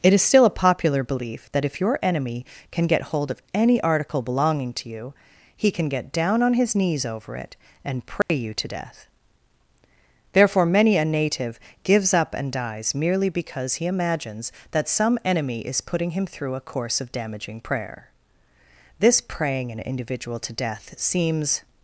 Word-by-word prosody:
It 185 +2 +8
is 200 - +7
still 265 +4 +8
a 215 - +5
popular 165 -7 +3
belief 120 -3 -6
that 140 0 0
if 145 0 -5
your 230 +9 +1
enemy 130 -8 -2 0.3
can 170 0 0
get 165 -1 +2
hold 145 -2 -3
of 130 - -6
any 230 +4 +4
article 155 -3 0
belonging 135 +1 0
to 120 - -7
you 115 +4 -11 0.4
he 210 - +2
can 165 -4 -2
get 135 -1 -5
down 180 +9 +1
on 245 0 +4
his 245 -3 +2
knees 170 -9 +1
over 110 - -8
it 65 - -11 0.3
and 130 -4 -5
pray 205 -4 0
you 120 -7 -3
to - - -3
death. - - -11 1.3
Therefore 195 -2 +6
many 205 +4 +5
a 155 - +2
native 150 -7 -1 0.2
gives 190 -1 +5
up 165 -2 +2
and 140 -1 -4
dies 115 -3 -3
merely 185 +6 +1
because 140 -7 -3
he 170 - -4
imagines 165 - -3 0.2
that 155 -1 0
some 215 +10 +3
enemy 145 -11 0
is 125 +4 -2
putting 170 0 -3
him 190 +3 -2
through 140 -6 -7
a 130 - -6
course 130 -1 -2
of 125 - -11
damaging 110 -2 -8
prayer. - - -6 0.9
This 235 +4 +7
praying 135 -5 -4
an 110 -1 -9
individual 125 -1 -6
to 115 +1 -7
death 110 -4 -6
seems 160 -5 +1
150 Hz, 175 wpm, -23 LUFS, 125-180 Hz, 1.3 s, It